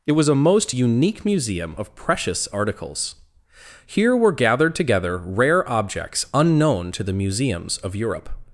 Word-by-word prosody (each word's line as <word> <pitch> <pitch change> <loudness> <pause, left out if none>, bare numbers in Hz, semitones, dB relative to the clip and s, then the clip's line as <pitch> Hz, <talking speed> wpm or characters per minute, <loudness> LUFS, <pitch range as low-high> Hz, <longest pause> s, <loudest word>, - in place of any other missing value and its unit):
It 150 - +3
was 155 0 +3
a 150 - +4
most 175 +6 +3
unique 125 - +1
museum 100 - -2
of - - -10
precious - - -2
articles. - - -5 0.7
Here 235 +5 +2
were 225 -4 +4
gathered 135 +5 +2
together 90 - 0
rare 125 - +1
objects 110 -5 -2
unknown 150 - +3
to - - -5
the 95 - -4
museums 100 +1 -2
of 100 0 -9
Europe. 115 +3 -5
125 Hz, 150 wpm, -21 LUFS, 100-160 Hz, 0.7 s, a